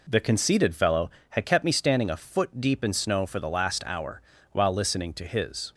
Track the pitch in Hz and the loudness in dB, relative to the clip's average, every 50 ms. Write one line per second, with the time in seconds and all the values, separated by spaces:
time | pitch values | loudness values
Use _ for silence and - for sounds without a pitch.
0 | _ - 113 113 - - 113 104 - - 190 220 143 92 82 - 95 82 82 80 | _ 2 2 2 4 4 2 2 4 2 4 4 4 2 2 2 2 2 4 2
1 | 85 - - - _ _ - 117 - - 180 170 - 170 - - - 147 135 127 | 0 -2 -8 -20 _ _ -4 -4 0 2 0 2 2 0 0 2 2 2 2 2
2 | 113 90 78 - - - - 185 185 - - 123 123 135 135 - - 104 92 - | 2 -2 -4 -6 -8 -4 -2 -2 -2 0 -4 -2 0 0 0 0 0 -2 -2 -2
3 | - 107 101 98 95 - - 98 78 78 85 90 92 92 - - - - 90 85 | 0 0 0 0 0 -2 -4 -6 -4 -2 -2 0 0 -2 -2 -4 -6 -6 -6 -6
4 | 78 67 - - _ _ - - _ _ _ 98 101 98 92 104 98 - - 95 | -6 -8 -10 -14 _ _ -20 -20 _ _ _ 2 2 4 2 2 -2 0 -2 -2
5 | 87 85 80 - 87 85 - 110 82 - - - - - _ | -4 -6 -8 -10 -10 -2 -2 -2 -2 -2 -6 -10 -12 -10 _